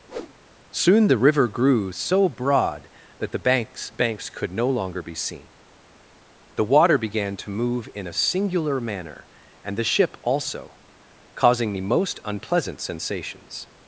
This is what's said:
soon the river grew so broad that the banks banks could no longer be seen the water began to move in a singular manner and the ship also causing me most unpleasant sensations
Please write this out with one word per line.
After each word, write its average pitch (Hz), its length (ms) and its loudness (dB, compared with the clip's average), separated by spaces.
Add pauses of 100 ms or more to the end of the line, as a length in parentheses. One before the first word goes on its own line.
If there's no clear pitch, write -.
(720)
soon 208 360 4
the 131 100 4
river 135 320 4
grew 117 420 2
so 185 380 0
broad 113 580 0 (300)
that - 160 -4
the - 120 -4
banks 127 460 0
banks 117 380 -2
could 90 240 -6
no 120 160 0
longer 92 340 -2
be 82 120 -10
seen - 340 -10 (1040)
the 113 80 2
water 147 340 6
began 104 400 -2
to - 120 -12
move 120 440 -2
in 95 140 -6
a 85 60 -8
singular 170 680 -2
manner 92 480 -8 (380)
and 101 120 -2
the 117 60 0
ship - 380 0
also 123 560 -4 (580)
causing 117 380 2
me 98 100 -2
most 127 420 0
unpleasant 104 560 -4
sensations - 920 -8 (180)